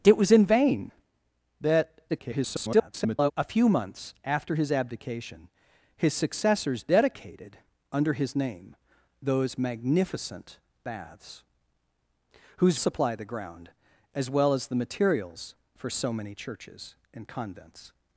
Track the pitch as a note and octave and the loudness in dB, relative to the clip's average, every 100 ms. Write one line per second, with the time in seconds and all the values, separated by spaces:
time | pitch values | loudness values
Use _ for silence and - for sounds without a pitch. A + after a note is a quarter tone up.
0 | G3 G#3+ F#3+ A3 F#3+ A3+ C#4 A#2 - _ | 6 6 8 6 8 4 4 0 -6 _
1 | _ _ _ _ _ _ D3 D#3+ D#3 _ | _ _ _ _ _ _ 2 2 2 _
2 | _ D3+ - C3 B2+ - G#3+ G#3+ - - | _ -6 -4 -4 -4 -6 0 0 0 -4
3 | A2 A2 C#4+ - D#3 G#3+ A#3+ D#3 G2 - | -2 2 0 0 -2 2 4 4 -2 -12
4 | - _ C3+ D3 - D#3+ D3 C#3 B2 A#2 | -18 _ -4 -4 -2 -4 0 0 -2 -8
5 | - A#2 - D2+ D#2+ _ _ _ _ _ | -10 -10 -10 -18 -20 _ _ _ _ _
6 | D#3+ - D#3+ - G#3+ G#3 - B2 - F3+ | 0 2 -4 0 2 2 0 -6 2 4
7 | C4 - - - G#2 - _ _ _ C#3 | 4 -4 -18 -18 -20 -20 _ _ _ -2
8 | D3+ C#3 C3+ C#3 C3+ F2+ G2 - _ _ | 0 0 -2 -2 -4 -6 -18 -20 _ _
9 | _ _ C3+ C3+ C3 - B2+ A#2 B2 E3+ | _ _ -2 0 0 -2 -4 -2 0 2
10 | F#3 A#2+ - F2+ - - _ _ B2 A2 | 2 -4 -10 -14 -16 -20 _ _ -12 -12
11 | D#2+ E2+ - - _ _ _ _ _ _ | -14 -18 -20 -20 _ _ _ _ _ _
12 | _ _ _ - - - F3+ D#3+ - - | _ _ _ -20 -20 2 2 4 -2 0
13 | C3 A2 G#2+ A#2+ F#2 E2 E2+ _ _ _ | -2 -2 -8 -8 -8 -14 -20 _ _ _
14 | _ C#3 C3+ C#3+ C#3+ C3+ - B2 A#2+ - | _ -6 -2 2 2 2 0 -4 -4 0
15 | G3 C#3+ F2+ E2+ - - _ _ A#2+ - | 2 2 -4 -14 -18 -20 _ _ -10 -6
16 | B2+ A2 G#2 G2+ - A2+ - - - _ | -4 -4 -8 -12 -12 -12 -16 -18 -20 _
17 | _ A#2+ G#2 - G#2+ F2 E2 - - _ | _ -18 -12 -8 -8 -10 -18 -20 -20 _
18 | _ | _